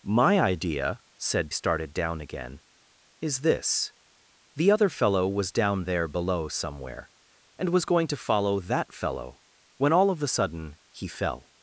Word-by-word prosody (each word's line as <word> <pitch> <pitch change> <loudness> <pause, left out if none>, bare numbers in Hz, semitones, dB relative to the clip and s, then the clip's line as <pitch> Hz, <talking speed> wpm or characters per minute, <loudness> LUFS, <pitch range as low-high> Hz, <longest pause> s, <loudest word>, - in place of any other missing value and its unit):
"My 125 - +4
idea," 85 - -1
said - - 0
Started 80 -3 -1
down 80 -1 -3
again, 65 -2 -11 0.6
"is 145 -4 0
this; 160 - +2 0.6
the 170 +7 +4
other 210 -1 +5
fellow 95 - +1
was 100 -1 -1
down 100 -4 0
there 85 -2 -1
below 85 0 -2
somewhere 65 -4 -5 0.5
and 180 0 -2
was 180 -1 +3
going 170 -2 +2
to 145 - -3
follow 100 -4 0
that 90 - -3
fellow, 65 0 -6 0.4
when 145 +3 +2
all 195 +3 +6
of 160 -5 -4
a 145 - 0
sudden 80 -8 -1
he - - -10
fell. - - -5
95 Hz, 155 wpm, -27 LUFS, -, 0.6 s, all